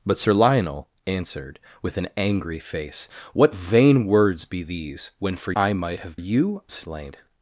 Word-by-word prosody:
But -, -, 0 dB
Sir 105 Hz, -, +5 dB
Lionel 110 Hz, -, +3 dB, 0.2 s
answered, 95 Hz, -2 st, -5 dB, 0.2 s
with -, -, -6 dB
an -, -, -3 dB
angry 95 Hz, -5 st, -2 dB
face, 75 Hz, -2 st, -4 dB, 0.3 s
"What -, -, +5 dB
vain 115 Hz, +7 st, +5 dB
words 100 Hz, -5 st, +3 dB
be 90 Hz, -2 st, -8 dB
these, 80 Hz, -4 st, -6 dB
when 95 Hz, -2 st, -3 dB
for 90 Hz, -, -7 dB
I 100 Hz, 0 st, +2 dB
might 85 Hz, -2 st, -5 dB
have 85 Hz, -4 st, -15 dB
you 140 Hz, -, -1 dB
slain? 75 Hz, -4 st, -2 dB
95 Hz, 160 wpm, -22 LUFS, 85-105 Hz, 0.3 s, Sir